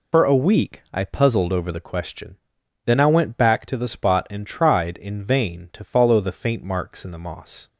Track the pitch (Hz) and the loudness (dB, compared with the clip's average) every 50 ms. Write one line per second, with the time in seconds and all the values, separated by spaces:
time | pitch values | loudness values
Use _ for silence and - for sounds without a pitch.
0 | _ _ - 165 123 98 143 131 131 180 220 165 101 - - - _ _ - 92 | _ _ 2 4 4 6 4 4 4 4 2 2 0 -2 -6 -20 _ _ -6 -6
1 | 98 - - - 139 139 113 104 90 87 95 90 85 87 85 82 _ - - 90 | -6 -4 0 2 2 4 4 2 0 2 0 -2 -2 -4 -6 -8 _ -6 -6 -6
2 | 87 - - - - 82 95 _ _ _ _ _ _ _ _ _ _ - 120 131 | -6 -6 -12 -14 -16 -16 -18 _ _ _ _ _ _ _ _ _ _ 0 2 4
3 | 143 151 156 165 156 113 117 - 123 113 113 - - - 135 117 123 120 - - | 4 4 4 2 0 -2 0 2 2 2 2 0 -2 -8 -6 -6 -6 -8 -8 -2
4 | - 98 92 90 - - 101 104 104 - - - 165 156 123 90 85 87 87 - | 0 2 2 2 0 -4 -10 -10 -10 -10 -4 0 2 2 4 2 0 -4 -8 -10
5 | - 101 104 104 98 104 131 135 117 87 85 87 87 - - - - _ - 123 | -10 -10 -8 -8 -4 -2 -2 -2 -2 -4 -6 -10 -16 -18 -16 -18 -18 _ 2 4
6 | 123 120 117 107 95 95 - - - 117 117 - - 95 95 92 - - - - | 4 6 4 4 2 0 -6 -4 -4 -4 -4 -4 -6 -4 -4 -4 -4 -6 -12 -14
7 | - 95 85 82 85 85 76 76 - - - - - _ _ | -12 -12 -12 -10 -10 -12 -12 -12 -16 -20 -20 -20 -20 _ _